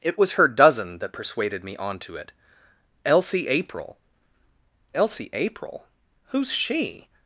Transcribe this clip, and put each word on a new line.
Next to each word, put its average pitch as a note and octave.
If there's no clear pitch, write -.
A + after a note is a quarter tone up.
It E3+
was F#3+
her F3
dozen A2+
that F#2+
persuaded G2+
me F#2+
onto F#2+
it D#2
Elsie F3+
April." -
"Elsie G#3
April? -
Who's C4
she?" -